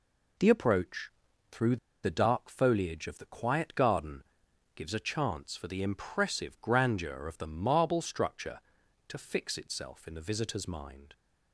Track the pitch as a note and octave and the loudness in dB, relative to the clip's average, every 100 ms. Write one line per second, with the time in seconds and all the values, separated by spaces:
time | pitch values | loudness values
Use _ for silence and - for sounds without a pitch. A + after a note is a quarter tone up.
0 | _ _ _ _ G3 A#3 B2 F#2+ F#2+ - | _ _ _ _ 6 6 4 2 0 -8
1 | - _ _ _ _ - A2+ B2+ _ _ | -12 _ _ _ _ 0 2 2 _ _
2 | F#2+ D#2+ A2 A#2+ - - B2+ G#2+ F2+ D#2+ | -2 2 4 2 -4 2 4 6 2 -4
3 | - - - - A#2 D3+ D#3+ - B2+ F#2 | -10 -12 -16 -6 -2 0 -2 2 4 4
4 | D2+ C#2 - _ _ _ _ - D#2+ G#2+ | -2 -12 -16 _ _ _ _ -12 -6 -4
5 | - - C3+ D#2 - - F2 F#2 G2 G2+ | -4 -2 -2 -2 -10 -12 -8 -2 -2 -4
6 | - - G3+ - D2+ - - B2 B2+ G2+ | -6 -2 -2 -2 -8 -8 2 4 4 0
7 | D#2+ C2 D2+ - D#2+ D#2 G#2+ D#3 D#3 E3+ | -4 -6 -8 -8 -8 -4 2 2 2 0
8 | - - F#2+ - - - _ _ _ _ | -4 -2 -2 -2 -10 -12 _ _ _ _
9 | _ C#3 - F#3+ - - - - C2 - | _ -14 -6 -6 -4 -10 -8 -10 -10 -14
10 | - D#2+ D#2+ G#2+ A2+ G#2 F#2 E2 C#2+ C2+ | -12 -10 -4 -4 -2 -4 -6 -8 -10 -16
11 | C#2 - _ _ _ | -20 -20 _ _ _